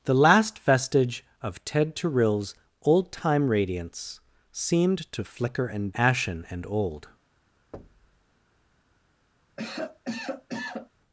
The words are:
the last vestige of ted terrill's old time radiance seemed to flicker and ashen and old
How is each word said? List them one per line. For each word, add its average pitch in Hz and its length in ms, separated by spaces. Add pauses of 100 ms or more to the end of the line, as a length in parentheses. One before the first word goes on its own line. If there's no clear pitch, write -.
the 135 100
last 180 420
vestige 131 640 (200)
of 98 200
ted 151 320
terrill's 110 600 (260)
old 180 300
time 147 380
radiance 92 720 (320)
seemed 175 600
to - 120
flicker 123 440
and 101 280
ashen 120 560
and 87 160
old 95 440 (4000)